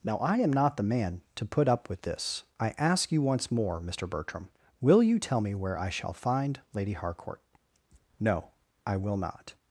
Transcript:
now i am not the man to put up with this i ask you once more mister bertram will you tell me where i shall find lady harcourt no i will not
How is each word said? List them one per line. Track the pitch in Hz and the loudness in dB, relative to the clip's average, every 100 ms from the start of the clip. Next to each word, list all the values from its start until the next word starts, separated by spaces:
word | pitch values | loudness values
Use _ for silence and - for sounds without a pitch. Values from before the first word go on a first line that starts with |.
now | 110 107 | -2 -2
i | 131 226 | 0 2
am | 214 | 2
not | 139 143 - | 4 2 2
the | |
man | 101 120 95 87 _ | 0 2 0 -4 _
to | - | -8
put | 107 - 135 | -2 2 4
up | 120 - | 2 0
with | 90 | -6
this | - - - - - - | -6 -6 -6 -8 -12 -4
i | 113 - | -4 0
ask | 151 180 - | 0 0 0
you | 160 | 0
once | 135 131 - | 2 0 0
more | 117 101 82 | 0 0 -2
mister | 87 - 90 | -6 -6 -4
bertram | 82 76 85 92 _ _ _ | -4 -6 -10 -12 _ _ _
will | 123 202 | 6 6
you | 226 233 | 6 2
tell | - 120 | 2 0
me | 104 | 0
where | 98 95 87 | -2 -2 -2
i | 90 | -2
shall | - 87 | -4 -6
find | 85 120 131 139 135 _ | -4 0 0 -2 -6 _
lady | 104 101 | -4 -4
harcourt | 101 87 87 - - _ _ _ _ _ - _ _ | -2 -6 -6 -10 -12 _ _ _ _ _ -20 _ _
no | 107 85 - _ _ _ | 2 2 -2 _ _ _
i | - 98 | -4 -2
will | 101 98 | 0 -2
not | 85 - - - _ | -4 -8 -20 -20 _